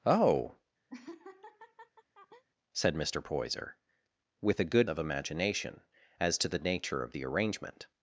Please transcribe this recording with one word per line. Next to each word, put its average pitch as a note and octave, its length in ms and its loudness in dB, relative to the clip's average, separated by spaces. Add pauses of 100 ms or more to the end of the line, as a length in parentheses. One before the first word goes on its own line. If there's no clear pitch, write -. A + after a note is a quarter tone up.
"Oh," A#2 500 4 (2250)
said E2+ 220 0
Mister D2+ 260 -2
Poyser, - 540 -6 (640)
with G2+ 180 2
a G2 60 2
good A2+ 240 4
of D#2+ 120 -2
imagination D#2 840 -2 (380)
as F2 200 2
to - 100 0
the E2+ 100 -2
nature E2+ 420 -2
of A#1 120 -6
the C2+ 120 -6
arrangement. F#2+ 640 -4 (160)